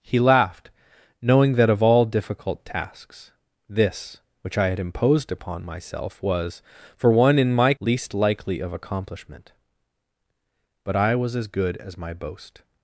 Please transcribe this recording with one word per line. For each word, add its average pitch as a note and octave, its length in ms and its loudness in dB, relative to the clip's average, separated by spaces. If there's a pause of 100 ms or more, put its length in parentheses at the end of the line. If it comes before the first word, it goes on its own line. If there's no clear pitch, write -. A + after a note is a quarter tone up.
He - 180 -2
laughed, B2 520 2 (500)
knowing C3+ 320 4
that A#2 160 4
of G#2+ 140 2
all A#2 220 6
difficult G#2+ 600 -6
tasks - 680 -12 (380)
this G#2 500 -4 (220)
which - 160 -6
I F#2+ 120 2
had F#2 100 -4
imposed B2+ 520 -2
upon F2+ 320 -10
myself E2 580 -10
was, F2 400 -4 (360)
for A#2+ 140 4
one B2+ 260 6
in B2+ 160 2
my B2 260 2
least A#2 340 -4
likely G2+ 460 -2
of F2+ 120 -8
accomplishment. - 800 -12 (1300)
But G2 120 -4
I G#2 180 2
was B2 220 -4
as A#2 100 -4
good F#2 300 -4
as F2+ 220 -16
my E2+ 160 -10
boast. - 480 -14 (220)